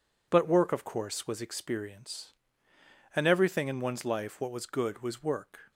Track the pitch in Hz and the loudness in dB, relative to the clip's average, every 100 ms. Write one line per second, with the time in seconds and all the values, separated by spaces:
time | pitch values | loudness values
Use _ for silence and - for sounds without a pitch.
0 | _ _ _ 175 160 175 170 139 - 117 | _ _ _ 4 6 4 4 0 -4 -6
1 | 104 - - 110 117 - - 113 104 101 | -6 -8 -8 -8 -8 -10 -4 -4 -4 -12
2 | 127 - - _ _ _ _ _ - - | -14 -14 -14 _ _ _ _ _ -20 -20
3 | _ - 151 180 185 - 139 131 127 123 | _ 2 4 6 4 2 -2 -2 -4 -4
4 | 120 110 107 - 127 120 - 135 117 107 | -2 -2 -4 -6 -8 -6 -4 -2 -2 -2
5 | 120 120 156 123 - - - | -8 -4 -4 -4 -6 -20 -20